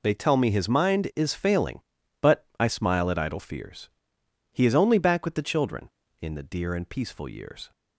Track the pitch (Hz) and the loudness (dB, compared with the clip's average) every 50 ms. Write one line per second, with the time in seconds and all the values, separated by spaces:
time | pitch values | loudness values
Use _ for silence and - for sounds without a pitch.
0 | - 110 104 - - 160 139 131 127 113 101 104 90 101 120 143 175 190 196 202 | 0 0 -2 0 2 2 4 4 4 2 2 2 0 2 2 2 2 2 2 0
1 | 185 - _ 147 156 143 - - - 196 208 170 101 65 - - _ _ _ _ | 0 -4 _ -2 -2 -2 -2 -2 0 0 0 2 0 -2 -6 -12 _ _ _ _
2 | _ _ _ _ - 147 147 - _ _ _ - 117 113 - - 107 92 90 90 | _ _ _ _ 4 4 4 4 _ _ _ 0 0 0 0 0 0 0 2 2
3 | 87 90 87 82 78 78 76 - - - 78 65 52 - - - - _ _ _ | 0 0 0 -2 -2 -4 -6 -8 -10 -10 -10 -10 -10 -12 -16 -20 -20 _ _ _
4 | _ _ _ _ _ _ _ _ _ _ _ - 123 120 117 147 190 233 233 202 | _ _ _ _ _ _ _ _ _ _ _ 2 2 4 6 4 6 6 4 4
5 | 156 175 175 170 - 165 - - 147 - - 160 143 98 - - - - _ _ | 4 2 0 0 -2 -4 -6 -6 -6 -2 -2 -2 -2 -2 -4 -10 -12 -14 _ _
6 | _ _ _ _ - 80 78 73 71 - - 87 87 87 87 87 85 _ - 135 | _ _ _ _ -8 -8 -6 -8 -8 -6 -6 -4 -4 -2 -4 -4 -6 _ -6 -6
7 | 120 - - - 78 64 52 53 50 - - - - - _ _ _ _ _ | -6 -6 -8 -12 -12 -12 -10 -12 -14 -14 -16 -18 -18 -20 _ _ _ _ _